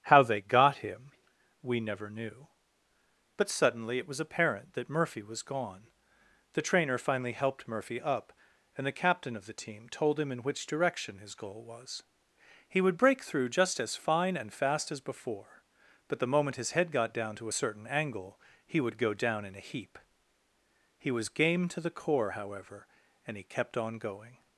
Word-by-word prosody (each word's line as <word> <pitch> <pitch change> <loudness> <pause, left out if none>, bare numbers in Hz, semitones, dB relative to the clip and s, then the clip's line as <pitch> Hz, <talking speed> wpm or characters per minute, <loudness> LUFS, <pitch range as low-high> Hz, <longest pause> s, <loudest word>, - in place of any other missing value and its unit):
How 145 -2 +12
they 115 -5 0
got 130 +8 +7
him 135 +3 -10 0.5
we 125 -3 -1
never 105 -2 -6
knew, 115 +6 -10 0.9
but - - +2
suddenly 115 +1 +2
it 125 - -4
was 140 -1 -6
apparent 165 +2 +1
that 125 - -6
Murphy 150 -7 0
was 110 +2 -7
gone. 115 -7 -7 0.7
The - - +1
trainer 160 -9 +3
finally 125 -1 -1
helped 135 +2 -2
Murphy 110 -3 -6
up - - -2 0.4
and 135 - -5
the 140 - +1
captain 175 -7 +1
of 100 -3 -11
the 110 - -12
team 110 +1 -12
told 150 +4 +1
him 150 -3 -1
in 125 -1 -7
which 140 +3 -3
direction 165 - 0
his 105 0 -13
goal 110 +4 -12
was. 115 +2 -11 0.6
He 190 - +2
would 185 -1 +4
break 265 +1 +7
through 130 -5 -1
just 185 +6 +3
as - - -1
fine 175 +4 +2
and 105 -11 -6
fast 145 +6 0
as 145 -3 -6
before, - - -10 0.4
but - - -4
the 125 - +1
moment 140 0 +2
his 120 -2 -2
head 175 +1 +2
got 115 -5 +1
down 110 -2 -4
to 115 +1 -10
a 110 - -3
certain 105 0 -2
angle, 125 -8 -3 0.3
he - - +1
would 115 - -3
go 105 - +2
down 105 0 -1
in 95 -1 -12
a 95 - -14
heap. - - -10 1.0
He 140 - -3
was 115 -5 -1
game 170 +3 +3
to 175 - -7
the 170 0 -3
core, 145 -11 0
however, 100 0 -10 0.4
and 115 - -7
he 100 - -12
kept 125 +7 -4
on 115 -1 -3
going. 110 +4 -10
125 Hz, 190 wpm, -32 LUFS, 110-150 Hz, 1.0 s, How